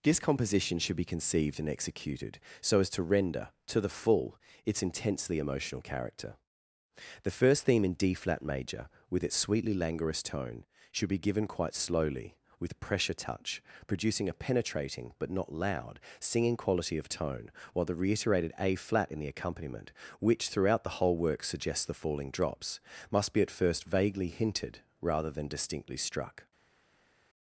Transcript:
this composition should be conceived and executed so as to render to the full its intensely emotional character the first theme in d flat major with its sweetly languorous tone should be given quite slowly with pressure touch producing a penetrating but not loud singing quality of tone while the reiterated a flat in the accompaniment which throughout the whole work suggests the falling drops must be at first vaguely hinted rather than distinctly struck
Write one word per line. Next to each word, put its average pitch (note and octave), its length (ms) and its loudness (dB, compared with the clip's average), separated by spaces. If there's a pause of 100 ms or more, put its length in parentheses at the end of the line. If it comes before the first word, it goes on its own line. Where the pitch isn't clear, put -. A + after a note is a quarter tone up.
this D#3 160 6
composition G2+ 600 2
should E2+ 160 0
be E2+ 100 0
conceived D#2 540 0
and D#2 100 -2
executed C2+ 720 -6 (200)
so - 200 4
as F#2+ 120 2
to F#2 120 -2
render F2 460 2 (180)
to - 120 2
the G2 100 0
full E2+ 500 2 (260)
its A2 160 0
intensely F#2 560 -2
emotional C#2 440 -4
character A#1+ 560 -8 (840)
the - 160 -4
first C3+ 280 6
theme A2+ 200 6
in F2+ 80 2
d F#2 220 2
flat - 260 -2
major C2 480 -4 (220)
with F2+ 120 2
its - 120 -2
sweetly G#2+ 400 2
languorous E2 480 0
tone A#1+ 420 -6 (260)
should - 180 -2
be F#2+ 100 0
given G#2 260 2
quite - 300 -2
slowly D2+ 640 0 (200)
with - 200 -6
pressure - 340 0
touch - 480 -8 (240)
producing G#2 420 0
a F2 60 -2
penetrating C#2+ 840 -2
but - 100 -4
not F2+ 240 -2
loud D#2+ 460 -4 (200)
singing A#2 380 0
quality F2 400 0
of D#2 120 -6
tone C2 420 -4 (220)
while F2 120 2
the E2+ 100 -2
reiterated F#2+ 640 2
a F#2+ 180 2
flat - 360 0
in D2+ 80 -6
the D2 80 -4
accompaniment C#2 640 -8 (280)
which A2 280 4
throughout G#2 360 4
the - 120 -6
whole F2+ 220 4
work E2 260 0
suggests - 400 -4
the D#2+ 100 -6
falling C#2+ 360 -4
drops - 500 -2 (320)
must G2+ 220 2
be G#2+ 80 6
at - 80 4
first F2 340 2
vaguely F#2+ 440 2
hinted - 520 -2 (220)
rather D#2 280 0
than D2 180 -4
distinctly C#2+ 500 -6
struck - 480 -6 (960)